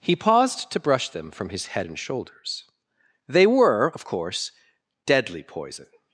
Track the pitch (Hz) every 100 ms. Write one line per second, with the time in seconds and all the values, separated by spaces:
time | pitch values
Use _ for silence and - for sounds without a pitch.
0 | - 175 214 226 254 - - 196 147 131
1 | - 80 78 - 92 95 - 104 87 78
2 | - 131 95 _ - - _ _ _ _
3 | _ _ - 151 196 262 220 107 147 -
4 | - 95 85 - - _ _ _ _ _
5 | - 135 113 85 - 82 69 - 67 _
6 | _